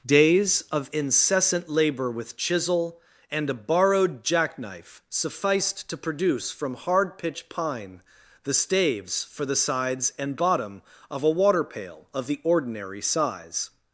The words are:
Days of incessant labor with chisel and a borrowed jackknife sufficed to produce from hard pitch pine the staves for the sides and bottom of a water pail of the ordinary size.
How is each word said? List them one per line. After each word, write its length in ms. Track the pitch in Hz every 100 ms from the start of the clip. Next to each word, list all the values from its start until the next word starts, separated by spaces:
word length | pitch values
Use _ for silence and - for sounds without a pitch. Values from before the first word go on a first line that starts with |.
Days 580 | 120 143 156 180 202 - -
of 180 | 156 135
incessant 760 | 156 139 131 - 190 185 175 170
labor 400 | 151 156 127 127
with 260 | 117 113
chisel 640 | - - 175 160 175 170 170 _ _ _
and 180 | 151 143
a 20 |
borrowed 720 | 123 104 170 190 196 190 127
jackknife 800 | 107 170 156 - 107 90 - - _
sufficed 760 | - 151 - 196 196 185 - -
to 60 | 151
produce 520 | 165 147 185 127 -
from 240 | - 139
hard 460 | 123 - 185 190 -
pitch 300 | 165 143 -
pine 520 | - 160 123 98 92 _ - - _
the 100 | 139
staves 720 | 139 - 190 175 107 92 -
for 220 | - -
the 100 | 139
sides 580 | 131 - 131 127 131 139 -
and 180 | 139
bottom 460 | 135 175 165 107 98 _ - -
of 100 | 135
a 80 | 151
water 340 | 160 202 180
pail 440 | 143 113 92 78 -
of 140 | 135 127
the 120 | 147
ordinary 560 | 165 175 127 110 98 98
size. 720 | - 160 147 92 82 - - _ _